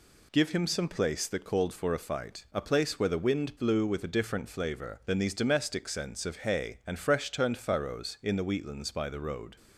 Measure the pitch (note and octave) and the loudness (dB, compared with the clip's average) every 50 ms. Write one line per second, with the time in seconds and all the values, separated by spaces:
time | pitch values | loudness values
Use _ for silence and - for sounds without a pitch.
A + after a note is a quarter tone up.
0 | _ - - - - - - D3 D#3 D3+ - F3 F3 D#3+ - - F3 D#3+ - - | _ -20 -20 -20 -20 2 4 4 4 6 4 0 0 0 0 0 -2 -2 2 2
1 | F#2+ D#2+ D2+ - - - - F#2 - - - F#2+ F#2 F2 - - - F2 E2+ D#2+ | 2 2 2 -2 -4 -4 -4 -6 -2 2 2 2 4 2 0 -2 0 0 0 0
2 | - - D#2+ C#2 A#1+ A#1 - - - - - G#2 - - C#3+ D3 D#3 D3 - - | -2 -4 -4 -4 -6 -10 -14 -16 -18 -6 -6 -6 0 2 2 2 2 2 0 0
3 | G#2 F#2 E2+ E2 F2 B2 C#3 D3 D3 C#3 C#3 - - A#2 A2 A2 A2 G#2+ G2+ F2+ | 2 2 2 2 2 2 2 2 0 -4 -4 0 2 4 4 4 4 2 0 -2
4 | F#2 E2+ E2+ A2+ A2 - - F#2+ - - - F#2+ F2 D#2+ D2 B1+ C2 A1+ G#1 - | -2 0 0 0 0 0 -2 -4 -4 -6 -6 -4 -2 -2 -2 -4 -8 -10 -10 -8
5 | - - F#2+ F#2+ G2 G2 F#2+ - A#2 B2+ D3 D3+ - - - F2+ - - - D#2+ | -2 0 2 4 4 2 2 2 2 4 4 2 2 -2 -6 -6 -6 -4 -6 -6
6 | C#2+ C2 A#1+ - - F2+ D#2+ - - A2 G2 D#2+ B1 A1+ - - _ - F2+ - | -6 -6 -8 -6 -6 -6 -6 -4 -2 0 0 0 0 -4 -8 -10 _ -8 -8 -2
7 | - - C#3+ C#3+ - - - - B2+ B2 A#2+ - - - F#2+ D#2 C#2+ C2+ A#1+ A#1 | 2 2 2 2 2 -6 -2 0 0 0 0 -2 0 0 0 0 0 -4 -6 -8
8 | A#1+ - - - - G#2 G2+ F#2+ F#2 F#2 G2+ F2 - C#2+ C#2+ C#2 C#2+ - - E2+ | -8 -10 -12 -4 0 0 0 2 2 0 0 -2 -2 -6 -8 -6 -8 -6 -4 -4
9 | D2 C#2+ C#2+ D2 D2 D#2 C#2 A#1+ A1+ A#1 - - - - - | -4 -4 -4 -4 -4 -4 -4 -6 -8 -12 -16 -20 -20 -20 -20